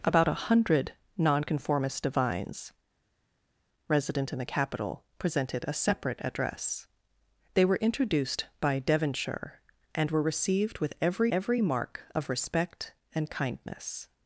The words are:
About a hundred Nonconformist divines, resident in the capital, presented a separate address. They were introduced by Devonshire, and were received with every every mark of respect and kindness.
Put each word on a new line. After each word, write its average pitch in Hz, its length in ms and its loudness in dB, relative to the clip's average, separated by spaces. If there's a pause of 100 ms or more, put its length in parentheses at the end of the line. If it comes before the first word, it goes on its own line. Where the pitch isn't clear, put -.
About 165 240 4
a 151 220 -2
hundred 220 440 4 (240)
Nonconformist 147 840 0
divines, 127 720 -2 (1160)
resident 143 420 0
in 127 80 -4
the 123 60 -4
capital, - 580 -4 (140)
presented 135 500 -2
a 147 60 -4
separate - 480 -2
address. - 680 -6 (640)
They 185 120 6
were 185 140 2
introduced 220 680 0 (160)
by 139 180 2
Devonshire, 151 800 0 (340)
and 156 160 0
were 156 140 2
received 190 560 0
with 147 220 -2
every 220 320 2
every 233 300 0
mark 143 420 -2 (100)
of 156 160 -2
respect - 640 -4 (220)
and 156 160 -2
kindness. - 800 -8 (160)